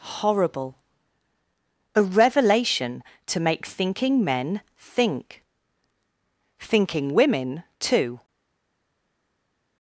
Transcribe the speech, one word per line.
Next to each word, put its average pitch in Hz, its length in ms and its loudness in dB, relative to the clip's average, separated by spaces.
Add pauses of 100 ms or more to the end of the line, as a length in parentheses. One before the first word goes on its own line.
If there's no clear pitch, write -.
Horrible! 170 760 -2 (1120)
A 214 80 4
revelation 202 1000 2 (240)
to - 120 -4
make 165 280 -2
thinking 247 560 0
men 143 380 -2 (140)
think, - 680 -4 (1120)
thinking 160 560 -2
women, 160 500 0 (160)
too. 123 420 -2 (1700)